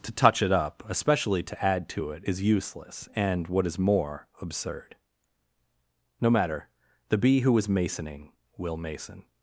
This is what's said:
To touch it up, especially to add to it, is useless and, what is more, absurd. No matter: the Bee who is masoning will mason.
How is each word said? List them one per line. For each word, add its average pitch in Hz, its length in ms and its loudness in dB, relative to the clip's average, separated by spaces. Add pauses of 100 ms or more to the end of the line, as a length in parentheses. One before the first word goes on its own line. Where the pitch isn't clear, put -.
To - 80 -8
touch - 300 4
it 92 100 2
up, 80 380 0
especially 101 540 0
to - 200 -8
add 92 260 0
to 76 220 -6
it, 78 140 -10
is 92 160 -2
useless - 720 -2
and, 92 320 0
what 90 200 0
is 82 100 -4
more, 92 500 0 (140)
absurd. 80 540 -10 (1300)
No 120 100 4
matter: 85 380 0 (400)
the 107 80 2
Bee 131 240 4
who 120 160 4
is 98 100 2
masoning 80 640 -2 (260)
will 82 200 -4
mason. 82 480 -10 (180)